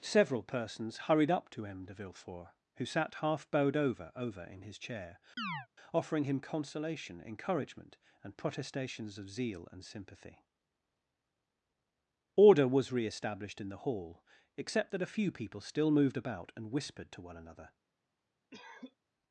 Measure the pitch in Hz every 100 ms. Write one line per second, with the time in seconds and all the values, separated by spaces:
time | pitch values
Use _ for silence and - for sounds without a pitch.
0 | - 214 175 123 98 127 110 - 113 -
1 | - 156 147 180 - 117 104 95 92 101
2 | 95 - - 87 87 _ _ - 123 165
3 | 156 - 156 151 - 151 143 147 143 104
4 | 82 - 123 95 85 92 101 - - 113
5 | 87 87 - - - 147 - - - 165
6 | - 156 143 135 - 160 143 156 156 156
7 | - 87 78 107 - 170 113 - 80 -
8 | _ _ 104 - 156 143 135 139 131 -
9 | 107 101 98 101 123 90 90 92 - 90
10 | 95 98 87 - _ _ _ _ _ _
11 | _ _ _ _ _ _ _ _ _ _
12 | _ _ _ - 208 160 131 135 123 127
13 | 107 - 113 101 101 - 101 98 147 107
14 | 82 - _ - _ - - 226 - 190
15 | 175 - 190 - 107 104 - - 156 147
16 | 139 127 127 98 - - 107 139 143 -
17 | 85 - 87 85 82 82 78 _ _ _
18 | _ _ _ _ _ 247 - - 254 _
19 | _ _ _